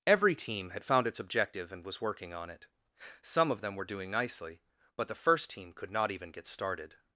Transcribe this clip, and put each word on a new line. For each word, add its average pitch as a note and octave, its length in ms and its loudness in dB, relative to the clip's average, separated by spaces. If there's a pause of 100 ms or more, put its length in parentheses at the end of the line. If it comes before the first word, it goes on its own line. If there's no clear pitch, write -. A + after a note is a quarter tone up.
Every G3 280 6
team G2 360 -6
had G2+ 120 -8
found B2+ 220 6
its A2+ 140 -2
objective G2 520 0
and F2+ 140 -12
was F#2+ 160 -6
working G2 320 -4
on E2+ 160 -8
it. - 180 -16 (540)
Some E3 300 2
of A2 100 0
them G2+ 140 -4
were G2 100 -4
doing F#2+ 240 -6
nicely, G2+ 520 -4 (340)
but A2+ 120 -2
the A2 80 -6
First - 340 2
Team F2+ 240 -12
could - 180 -10
not G#2+ 200 2
even F2 200 -6
get E2+ 160 -12
started. F2 480 -4 (200)